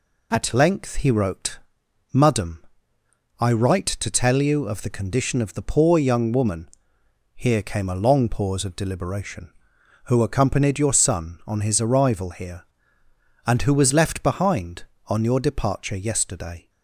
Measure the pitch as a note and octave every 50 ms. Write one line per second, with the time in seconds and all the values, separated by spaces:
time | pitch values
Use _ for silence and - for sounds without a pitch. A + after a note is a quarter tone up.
0 | _ _ _ _ _ _ A3+ A3+ - - - A#2+ C#3+ F3 G3 - - - - -
1 | - C#3 A#2 G#2+ G2+ F#2+ - _ _ - - - - _ _ _ _ _ _ _
2 | _ _ - C3 C#3+ D3+ C3+ A#2+ F2+ E2+ E2 - - - _ _ _ _ _ _
3 | _ _ _ _ _ _ _ _ A#2+ A#2+ A#2+ A2 A#2 B2+ F3 G3+ - - - -
4 | - G2+ - - - B2 B2+ C#3 C#3+ D3 D3 D3 C3+ G2 G#2+ - - G#2 - -
5 | G2+ F#2+ F#2 C3 - - - C3 A2+ F#2+ - - - - - D3 D#3 E3 F3 E3
6 | C#3+ B2+ A#2+ A#2+ A#2 A2+ A2+ C3 C3 G#2+ E2+ D#2+ E2 - - _ _ _ _ _
7 | _ _ _ _ _ _ _ - - B2 A#2 G#2+ - - - G#2+ F#2+ F#2+ F#2 F2+
8 | G2+ B2 C#3+ C#3+ B2 G#2 - - G#2 F#2+ F#2+ F#2 - G2 - - G2+ F#2+ F#2+ F2+
9 | F2+ F2 F#2+ G2+ F#2+ - - - F2 - _ _ _ _ _ _ _ _ _ _
10 | - - B2 A#2+ A2+ G#2 - C#3 C3+ C3 - C#3+ C#3+ C#3+ C3 C#3 D3 C#3+ C3 -
11 | - - A2+ F2 E2 E2 E2+ - - - G#2+ G#2 G#2+ A2 G#2+ - A#2 A2 B2+ C3+
12 | C#3 C3 A2+ F2+ F#2+ F2+ F2 - F#2 F2+ F2 F2 _ _ _ _ _ _ _ _
13 | _ _ _ _ _ _ _ _ _ - B2 A#2 - C#3+ C#3+ C#3 C#3+ B2+ C3+ D#3
14 | D#3+ - - - - D3 - - F3+ G3+ F3+ A2 F2 E2+ F2 - - _ _ _
15 | _ - G#2 A2 A2 A#2 B2+ C3 B2 - - - - G#2 F#2 - - - G#2+ F#2+
16 | F#2+ A2+ G#2+ - - - G2 E2+ E2+ E2 F2 F2 _ _ _ _